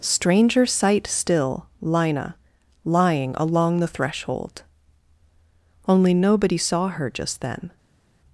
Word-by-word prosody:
Stranger 230 +8 +4
sight 205 -4 +1
still 165 -1 -1
Lina 165 0 -2 0.5
lying 165 -6 +1
along 170 +2 0
the 170 - 0
threshold - - -7 1.2
only 185 -1 +5
nobody 195 0 +2
saw 175 +2 0
her 155 -9 -6
just - - -6
then. - - -9
175 Hz, 100 wpm, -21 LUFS, 165-190 Hz, 1.2 s, only